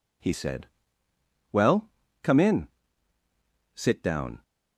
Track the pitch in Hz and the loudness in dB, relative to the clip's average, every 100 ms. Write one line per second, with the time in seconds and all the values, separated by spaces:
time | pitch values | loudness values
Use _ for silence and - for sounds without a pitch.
0 | _ _ - 82 73 64 - _ _ _ | _ _ -6 -4 -6 -8 -14 _ _ _
1 | _ _ _ _ _ 104 110 196 - _ | _ _ _ _ _ 2 2 2 -4 _
2 | _ _ - 135 202 156 76 _ _ _ | _ _ 0 2 2 0 -6 _ _ _
3 | _ _ _ _ _ _ _ - - 110 | _ _ _ _ _ _ _ -4 -2 -2
4 | 90 78 64 58 _ _ _ | -2 -4 -8 -12 _ _ _